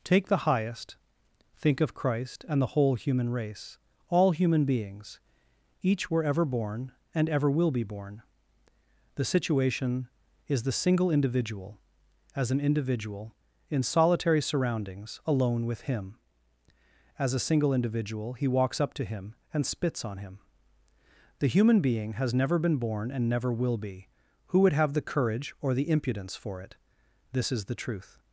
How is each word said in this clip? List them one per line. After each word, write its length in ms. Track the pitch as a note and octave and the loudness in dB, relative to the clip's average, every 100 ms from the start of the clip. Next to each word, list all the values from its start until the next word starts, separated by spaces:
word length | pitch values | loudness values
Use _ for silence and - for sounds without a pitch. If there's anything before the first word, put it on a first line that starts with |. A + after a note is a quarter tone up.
Take 260 | - F#3 - | 4 2 4
the 80 | F#3+ | 0
highest, 580 | - B2 A2 A#2+ - - _ _ _ _ _ _ | 2 0 -2 -10 -16 -20 _ _ _ _ _ _
think 200 | D#3 C3 | 0 2
of 140 | D3+ | 0
Christ 500 | - C3 A#2 B2+ - A3+ | 0 -4 -2 -6 -12 -2
and 100 | C#3+ | 0
the 140 | C3 | 2
whole 220 | D#3 C#3 | 2 2
human 340 | B2 - B2+ A#2+ | 2 0 0 0
race, 480 | A#2+ G#2+ G#2+ - - _ _ _ | -4 -6 -12 -18 -20 _ _ _
all 220 | F3 F#3+ | 4 4
human 340 | D#3 F3 D#3+ | 4 4 4
beings, 540 | C#3 B2 G2+ G2 G#2 - _ _ _ _ _ _ | 2 0 -2 -12 -18 -20 _ _ _ _ _ _
each 260 | F#3 G3 - | 0 0 0
were 140 | E3 | 0
ever 200 | D#3 C#3+ | 0 0
born 480 | D#3 B2+ G#2 A2 B2+ _ _ | 0 -2 -4 -6 -10 _ _
and 160 | E3 D#3 | 0 2
ever 220 | D3 C#3+ | 2 2
will 180 | C#3+ F3 | 2 2
be 140 | B2+ | 0
born; 400 | G#2 G#2 G2 G#2 _ _ _ _ _ _ _ _ _ | -4 -8 -12 -16 _ _ _ _ _ _ _ _ _
the 120 | - | -6
situation 840 | C3 F3+ - C#3 C3 B2+ B2+ B2+ B2 _ _ _ - | 0 0 2 2 2 0 -2 -2 -6 _ _ _ -4
is 160 | C3 | -2
the 80 | B2+ | -2
single 400 | - F3+ F3+ F#3 | 0 2 2 4
individual, 680 | D3+ C3+ B2+ A2+ G#2 F#2+ G#2 _ _ _ _ _ | 2 2 -2 -4 -8 -12 -16 _ _ _ _ _
as 140 | - A#2+ | -6 -2
an 100 | C3+ | 0
individual, 760 | C#3+ D3+ C3 B2 G#2+ G2+ A2 _ _ _ _ | 2 0 0 -4 -4 -10 -14 _ _ _ _
in 140 | C#3+ | -2
solitary 580 | B2+ E3+ E3 F3 E3+ D#3 | 0 4 4 4 2 2
surroundings 800 | - C#3+ B2+ A2+ F#2+ F#2+ G#2 - | 2 -2 0 -2 -6 -10 -14 -10
alone 400 | - C3+ B2 A#2 | -2 2 2 0
with 160 | A#2 A#2 | -2 -4
him; 340 | - A#2 F#2+ A2 _ _ _ _ _ _ _ _ _ - | -4 -4 -6 -14 _ _ _ _ _ _ _ _ _ -4
as 140 | C3+ | -2
a 60 | B2+ | -2
single 340 | - D#3 C#3+ | 2 2 4
individual 600 | C3 A#2 A2+ G#2+ A2 A2 | 2 0 -4 -4 -6 -8
he 140 | B2+ C#3 | -2 0
walks 320 | B2+ B2+ - | 2 0 0
up 140 | D3 | -4
to 120 | - | -2
him 300 | A2 G#2+ G2+ - _ | -6 -6 -8 -16 _
and 140 | D3+ C#3+ | -4 -2
spits 380 | - E3+ - | -2 -4 -4
on 140 | A2+ G2 | -10 -10
him: 200 | G2+ G2 _ _ _ _ _ _ _ _ _ _ | -12 -16 _ _ _ _ _ _ _ _ _ _
the 80 | C#3 | 2
human 340 | D#3 A3 A3+ | 4 6 6
being 320 | C3+ A2+ G#2+ | 4 0 -4
has 200 | G#2+ B2+ | -2 0
never 240 | B2 C#3 E3+ | 2 2 2
been 200 | E3+ C#3+ | 2 0
born 340 | A#2 G#2+ A2 | 0 -2 -4
and 160 | C#3 A#2 | -2 0
never 240 | A#2+ B2 | 0 0
will 260 | A#2 B2+ A#2 | 0 0 -2
be, 300 | G2+ F#2+ - _ _ _ _ | -6 -10 -18 _ _ _ _
who 120 | F#3 | 4
would 120 | F#3+ | 4
have 200 | D3+ D3+ | 4 2
the 80 | C#3+ | 0
courage 520 | - D3+ A#2+ A2+ C#3+ - | -2 0 0 -2 -6 -6
or 120 | C#3 | -2
the 160 | B2+ D3 | 0 2
impudence 480 | D#3 C3 G#2 F#2+ - | 0 0 -4 -8 -10
for 240 | A2 F#2 | -8 -10
it; 160 | F#2+ - _ _ _ _ _ | -12 -20 _ _ _ _ _
this 180 | B2+ - | -4 -2
is 140 | A#2+ | -4
the 100 | G2 | -4
truth. 420 | A#2+ - G2+ - _ _ | -8 -6 -8 -10 _ _